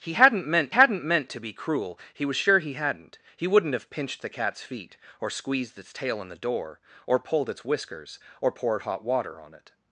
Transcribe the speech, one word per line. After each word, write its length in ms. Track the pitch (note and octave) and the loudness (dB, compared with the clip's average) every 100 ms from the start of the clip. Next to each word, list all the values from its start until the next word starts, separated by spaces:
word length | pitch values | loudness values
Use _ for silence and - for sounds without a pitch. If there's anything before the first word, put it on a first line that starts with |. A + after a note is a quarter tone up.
He 120 | E3 | -6
hadn't 340 | E3 C4 A3 C#3 | 6 6 6 2
meant 260 | E3+ C#3 | 2 2
hadn't 340 | A#3 C4 F#3+ | 6 6 4
meant 260 | C#3+ E3 C3 | 0 0 0
to 100 | B2 | -10
be 140 | A2 | -10
cruel; 460 | - - D3 F#2+ E2+ - | -8 -2 -2 -2 -8 -18
he 120 | - C#3+ | -6 -4
was 100 | C3 | 0
sure 220 | - F#3+ | 4 2
he 160 | D#3 | 2
hadn't; 460 | C3+ D3 E2 E2 - - - | -4 -4 -4 -12 -20 -20 -6
he 100 | F3+ | 2
wouldn't 280 | G3+ E3 | 4 4
have 180 | B2+ - | -4 -4
pinched 300 | - C3+ - | -8 -6 -6
the 60 | A2+ | -10
cat's 340 | - G#2+ - | -4 -4 -4
feet 340 | - A#2+ F2+ - - - | -12 -12 -12 -20 -20 -8
or 100 | A2 | -6
squeezed 480 | - C#3 C3+ A#2+ - | -6 -4 -4 -4 -12
its 160 | - | -18
tail 260 | - C3+ G#2+ | -6 -4 -4
in 100 | F#2 | -6
the 60 | F2 | -6
door, 440 | A#2+ A#2 D#2+ D2+ _ - - | -4 -2 -4 -12 _ -18 2
or 140 | B2+ | 2
pulled 280 | - D#3+ C3+ | 2 0 0
its 160 | - | -6
whiskers, 540 | A#2+ D3 - D#2+ D2 - - - | -4 -4 -4 -14 -14 -20 -20 -2
or 100 | C3 | -2
poured 300 | - A#2+ G#2+ | 0 0 0
hot 220 | G#2+ F#2+ | -2 -6
water 360 | A2 B2+ F2 D#2+ | -2 -2 -2 -12
on 140 | D2+ | -18
it. 180 | D#2 - _ _ | -20 -20 _ _